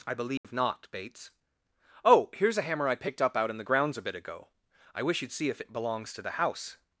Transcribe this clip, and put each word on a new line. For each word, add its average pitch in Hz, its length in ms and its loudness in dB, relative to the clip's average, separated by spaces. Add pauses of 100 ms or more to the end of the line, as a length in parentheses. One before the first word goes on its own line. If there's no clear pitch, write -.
"I 123 80 -4
believe 123 360 -6
not, 123 380 -2
Bates. 101 400 -12 (720)
Oh! 208 300 8
here's 208 240 2
a 202 60 -2
hammer 151 240 -2
I 127 80 2
picked 139 260 -4
up 127 160 2
out 113 140 0
in 110 60 -8
the 107 120 -10
grounds 135 300 2
a 95 80 -8
bit 92 80 -6
ago. 85 320 -10 (480)
I 110 80 -4
wish 165 180 0
you'd 123 100 -10
see 147 200 -2
if 113 100 -8
it - 100 -14
belongs 113 420 -4
to 101 100 -12
the 104 180 -4
house." - 360 -4 (240)